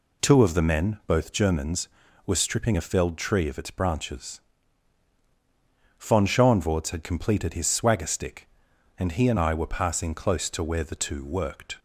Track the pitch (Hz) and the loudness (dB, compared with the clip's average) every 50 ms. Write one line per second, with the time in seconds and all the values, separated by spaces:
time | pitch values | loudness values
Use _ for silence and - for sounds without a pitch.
0 | _ _ _ _ - - 143 135 113 90 80 90 80 80 78 76 87 104 107 - | _ _ _ _ 4 6 8 8 8 6 4 2 2 2 2 2 0 -2 -2 -6
1 | _ - 85 80 - - - - 107 98 90 73 69 76 87 - - _ _ _ | _ 0 0 0 0 -2 -2 0 2 2 2 0 -2 -4 -4 -6 -6 _ _ _
2 | _ _ _ _ _ - 92 - - - - 117 - 120 110 85 - - - 95 | _ _ _ _ _ -2 -2 -2 -2 -2 -4 -4 -2 0 -2 -2 -2 0 0 2
3 | 87 87 85 - - - 110 98 82 73 65 - 73 - - - 95 90 80 73 | 2 2 -2 -6 -4 0 0 0 0 0 -4 -8 -12 -12 -6 -2 -2 -2 -2 -4
4 | - - 73 65 - - - - _ _ _ _ _ _ _ _ _ _ _ _ | -6 -10 -10 -12 -12 -16 -18 -18 _ _ _ _ _ _ _ _ _ _ _ _
5 | _ _ _ _ _ _ _ _ _ _ _ _ _ _ _ _ _ _ _ _ | _ _ _ _ _ _ _ _ _ _ _ _ _ _ _ _ _ _ _ _
6 | - - 117 107 101 92 - - 123 127 117 98 80 80 80 80 - - - 82 | 0 2 4 4 4 4 4 4 4 6 4 2 0 0 -2 -2 -4 -6 -10 -10
7 | - - 90 80 - - 107 95 - 82 - 87 78 - - - - 117 110 - | -6 -6 -6 -2 0 0 0 0 -2 -4 -6 -4 -2 -2 -2 2 2 2 2 2
8 | 85 - - - 76 71 - - - _ _ _ _ _ _ _ _ _ _ - | -2 -6 -6 -6 -6 -10 -12 -16 -20 _ _ _ _ _ _ _ _ _ _ -4
9 | 95 87 80 98 123 123 113 90 82 80 80 80 80 - - - 95 87 78 - | -4 -2 2 2 2 4 4 4 2 2 0 0 -2 -4 -2 -2 -2 -2 -2 -4
10 | - 82 78 - - 104 92 78 - - - - 82 78 82 82 78 - - - | -4 -4 -6 -2 0 0 0 0 -2 -6 -6 -6 -4 -2 -2 -4 -4 -6 -6 -8
11 | - - 76 71 67 69 80 95 82 67 - - - - - - | -6 -6 -6 -8 -8 -6 -4 -4 -4 -4 -8 -12 -16 -16 -16 -14